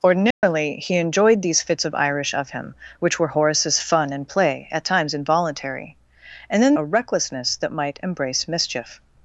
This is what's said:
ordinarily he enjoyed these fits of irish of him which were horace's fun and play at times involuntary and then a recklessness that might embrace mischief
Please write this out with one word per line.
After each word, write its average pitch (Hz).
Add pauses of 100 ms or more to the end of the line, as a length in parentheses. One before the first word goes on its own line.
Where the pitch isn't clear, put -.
ordinarily 180
he -
enjoyed 190
these 165
fits -
of 156
irish 143
of 139
him - (240)
which 175
were 165
horace's 151
fun 151
and 139
play 147
at 156
times 160
involuntary 147 (540)
and 208
then 277
a 151
recklessness 165
that -
might 143
embrace 139
mischief - (240)